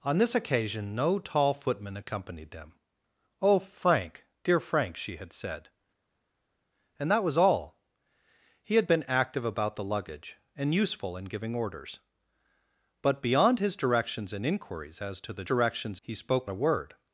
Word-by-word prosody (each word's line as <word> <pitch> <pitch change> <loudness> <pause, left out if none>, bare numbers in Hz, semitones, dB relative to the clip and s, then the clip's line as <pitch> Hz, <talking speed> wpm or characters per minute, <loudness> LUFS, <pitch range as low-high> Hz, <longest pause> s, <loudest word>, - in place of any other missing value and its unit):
On 140 +3 +1
this 230 +3 +5
occasion 110 - -1
no 165 - +2
tall 145 -6 +2
footman 115 -8 -4
accompanied 95 -6 -9
them. 80 +1 -16 0.7
"Oh, 200 0 +6
Frank; 180 - 0 0.2
dear - - +5
Frank," - - -1
she - - -6
had - - -14
said, - - -8 1.3
and 145 +6 -1
that 215 0 +4
was 165 -3 0
all. 190 +3 +4 0.8
He 220 - -1
had 225 - +5
been 165 -3 +4
active 130 0 0
about 105 -1 -2
the 105 - -6
luggage 100 -1 -6 0.2
and 140 +2 0
useful 170 - 0
in 95 - -10
giving 110 +4 -6
orders; 115 -4 -6 1.0
but 140 0 +2
beyond 200 - +5
his 200 -1 0
directions 120 - 0
and 105 +4 -5
inquiries 90 - -5
as 100 -1 -6
to - - -9
the 95 - -9
directions, 115 -2 0
he 115 - -9
spoke 130 +2 -1
a 100 - -4
word. - - 0
125 Hz, 160 wpm, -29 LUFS, 100-165 Hz, 1.3 s, Oh